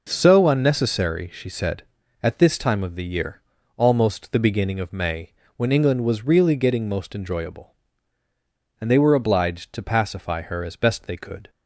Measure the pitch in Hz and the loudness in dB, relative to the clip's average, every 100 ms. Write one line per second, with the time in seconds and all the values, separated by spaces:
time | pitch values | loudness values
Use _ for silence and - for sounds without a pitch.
0 | - - 175 196 175 135 135 147 131 - | -10 2 6 6 4 2 0 0 -4 -2
1 | 87 82 87 - 92 - 87 - _ _ | -4 -4 -10 -14 -14 -6 -6 -6 _ _
2 | _ _ 120 - 170 - 135 104 92 87 | _ _ -4 2 2 2 -2 -2 -4 -6
3 | 90 87 - - _ _ _ - 123 120 | -6 -4 -6 -10 _ _ _ 2 2 4
4 | 113 - - 120 110 101 95 95 90 95 | 2 0 -4 0 2 0 -2 -4 -8 -4
5 | 87 82 80 _ _ - 123 143 147 127 | -4 -4 -10 _ _ -6 0 2 2 2
6 | 117 110 123 170 175 143 123 120 107 98 | 0 0 2 4 4 2 0 0 -2 -4
7 | - 104 90 85 82 80 - _ _ _ | -6 -10 -6 -6 -6 -12 -20 _ _ _
8 | _ _ _ _ _ _ _ _ 113 131 | _ _ _ _ _ _ _ _ 2 4
9 | 151 143 110 95 87 87 - - - 113 | 4 2 2 0 0 -4 -12 -12 -2 -2
10 | 104 - - 82 - 87 85 - 117 - | -2 -6 -8 -8 -6 -8 -8 0 0 0
11 | - 90 - - - _ | -10 -10 -10 -14 -16 _